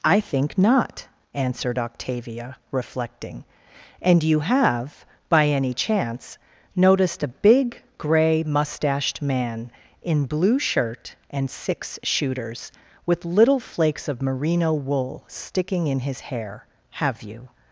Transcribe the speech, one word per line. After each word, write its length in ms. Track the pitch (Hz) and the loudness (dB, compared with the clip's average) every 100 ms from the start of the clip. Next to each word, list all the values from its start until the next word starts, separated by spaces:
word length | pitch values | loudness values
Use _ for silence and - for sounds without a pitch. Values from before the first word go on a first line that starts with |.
"I 160 | 151 202 | 4 2
think 380 | - 135 143 - | 2 0 0 2
not," 500 | 202 262 - - - _ _ | 4 4 0 -8 -20 _ _
answered 440 | 139 127 127 127 123 | -4 -4 -2 -4 -2
Octavia, 800 | 117 - - 123 120 117 123 131 _ | -4 -6 -6 -6 -8 -10 -12 -16 _
reflecting. 720 | 131 - 131 120 _ 95 120 - _ _ - - _ | -6 -4 -6 -6 _ -12 -12 -16 _ _ -20 -20 _
"And 220 | 180 175 | 4 4
you 160 | 156 151 | 4 2
have, 680 | 156 262 196 120 139 - - _ _ | 2 2 2 0 -6 -14 -20 _ _
by 180 | 160 147 | 2 4
any 280 | 143 131 | 2 0
chance, 640 | 123 - 214 117 117 - - _ _ _ 180 | -2 -2 -2 -2 -6 -12 -20 _ _ _ 2
noticed 460 | 185 190 185 - | 4 6 2 0
a 60 | 135 | -8
big, 520 | - 202 262 247 - _ - | 2 6 6 2 -8 _ -8
gray 460 | 147 160 160 160 | 0 2 4 2
mustached 760 | 156 147 147 - 147 139 - - | 2 0 0 -2 -2 0 -4 -4
man 500 | 143 131 123 113 117 - _ _ | -2 0 -2 -6 -10 -16 _ _
in 240 | - 151 131 | -2 0 0
blue 320 | 151 190 262 | 0 2 2
shirt 580 | - - 117 120 - - _ | 0 0 -2 -6 -16 -20 _
and 200 | 143 135 | -4 -4
six 480 | - - 175 - - | -4 -6 -6 -8 -10
shooters, 680 | - - 139 127 117 117 - _ _ _ - | -6 -2 -2 -4 -6 -10 -16 _ _ _ -2
with 180 | 170 | -2
little 340 | 170 185 240 269 | 0 4 6 4
flakes 480 | - - 156 147 - | -2 0 0 0 -6
of 140 | 123 | -2
merino 500 | 135 131 151 170 165 | -2 0 0 2 2
wool 520 | 156 135 139 127 - _ | 0 0 -2 -2 -8 _
sticking 600 | - - - 180 180 160 | -16 -4 -4 -2 -2 0
in 140 | 135 | 0
his 200 | 131 131 | -2 -6
hair, 460 | - 123 107 107 _ _ _ | -6 -8 -6 -12 _ _ _
have 300 | - 147 117 | -4 -4 -4
you?" 260 | 104 113 123 _ _ | -12 -14 -16 _ _